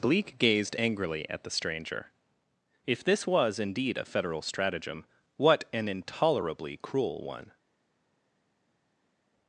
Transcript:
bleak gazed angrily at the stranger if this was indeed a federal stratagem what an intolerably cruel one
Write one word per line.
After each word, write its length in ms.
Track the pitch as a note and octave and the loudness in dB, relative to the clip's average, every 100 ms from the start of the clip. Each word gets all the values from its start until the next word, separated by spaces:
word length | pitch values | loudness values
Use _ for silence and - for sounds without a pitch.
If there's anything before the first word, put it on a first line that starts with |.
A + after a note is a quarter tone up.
bleak 380 | A2+ F#3 - - | 2 2 0 2
gazed 360 | A#2+ G#2 G2+ - | 4 4 2 0
angrily 520 | A#2 G#2 F2 D#2+ D2 | 0 0 -2 -4 -6
at 140 | F2+ | -8
the 60 | F#2 | -6
stranger 600 | - F2+ D#2+ D#2+ A#1+ - _ _ _ _ _ _ _ - | -6 -4 -6 -6 -8 -8 _ _ _ _ _ _ _ -4
if 160 | A#2+ | 0
this 240 | - G3+ - | 2 2 2
was 320 | F3+ A#2 G2+ | 2 2 0
indeed 380 | G2+ F#2+ C3 - | -2 -2 -2 -4
a 80 | |
federal 360 | - G#2+ F2 D#2+ | -2 -2 0 -4
stratagem 640 | - - F#2+ F2 - D#2+ - _ _ | -4 -2 -2 -2 -8 -10 -14 _ _
what 300 | - C#3+ D3+ - | 4 6 6 2
an 160 | A2+ G#2+ | -4 -2
intolerably 880 | F#2+ - - D#3+ B2 E2+ D#2 D2+ D2 | -4 -8 2 2 4 0 -4 -8 -8
cruel 420 | - C3+ G#2+ D2 | -4 -2 -2 -4
one 300 | C#2+ B1 G#2 _ _ _ _ _ _ _ _ _ _ _ _ _ _ _ _ _ _ _ | -8 -10 -14 _ _ _ _ _ _ _ _ _ _ _ _ _ _ _ _ _ _ _